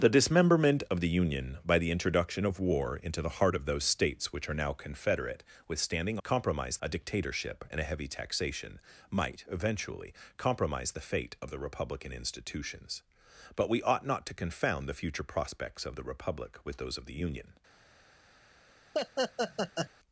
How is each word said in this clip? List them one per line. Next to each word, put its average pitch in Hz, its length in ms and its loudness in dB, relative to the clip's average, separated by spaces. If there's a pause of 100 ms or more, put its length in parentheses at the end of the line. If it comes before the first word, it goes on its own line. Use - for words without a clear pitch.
The 117 80 10
dismemberment 156 800 8
of 90 100 2
the 85 160 2
Union, 69 480 2
by 85 140 6
the 85 140 2
introduction 87 520 2
of 98 160 0
war 71 360 2
into 80 260 -6
the 78 160 -4
heart 95 160 6
of 69 140 -2
those 71 160 0
States - 500 0
which 76 160 -6
are 78 40 -2
now 73 200 0
confederate, 69 680 -2 (240)
with 80 100 -4
standing 90 460 -2
compromise, 76 600 0
a 73 60 -4
dictatorship, - 800 -4
and 78 100 -4
a 73 80 -4
heavy 73 180 -4
taxation, - 720 -6 (300)
might, 76 400 -2
eventually, 92 640 -4 (240)
compromise 73 540 0
the - 100 -8
fate - 400 -2
of - 80 -10
the 71 80 -6
republican 69 540 -6
institutions. - 920 -8 (540)
But 104 160 2
we 117 100 2
ought 123 240 2
not 135 220 -2
to - 80 -10
confound 85 520 -2
the 69 60 -4
future 78 300 -4
prospects - 600 -6
of 67 120 -8
the 67 80 -10
republic 64 600 -8
with 71 140 -8
those - 220 -8
of 62 80 -14
the 65 100 -12
Union. 78 400 -6 (2500)